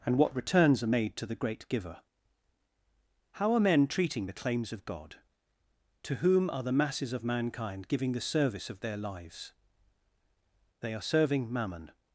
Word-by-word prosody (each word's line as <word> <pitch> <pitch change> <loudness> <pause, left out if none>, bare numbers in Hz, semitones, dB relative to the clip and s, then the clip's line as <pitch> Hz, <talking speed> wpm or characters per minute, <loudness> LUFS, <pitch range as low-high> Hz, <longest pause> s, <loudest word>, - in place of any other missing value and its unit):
And 125 +1 +2
what 150 -2 +4
returns 145 0 +5
are 115 0 +1
made 115 -3 +1
to 115 - -4
the 115 0 -6
great 110 - -5
Giver? 90 -10 -5 1.4
How 210 +3 +1
are 235 - +4
men 170 -9 +6
treating 145 - -1
the 95 - -9
claims 120 -3 -3
of 105 -4 -10
God? - - -10 0.9
To 140 - -3
whom 185 +4 +4
are 135 - -4
the 125 0 -3
masses 140 -2 0
of 125 -2 -5
mankind 120 -5 -4
giving 130 -2 -1
the 125 - -3
service 135 - 0
of 95 - -11
their 110 -2 -5
lives? 90 -6 -10 1.3
They 115 -1 -5
are 110 - -7
serving 140 -6 +2
mammon. 95 -10 -5
120 Hz, 170 wpm, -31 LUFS, 110-145 Hz, 1.4 s, men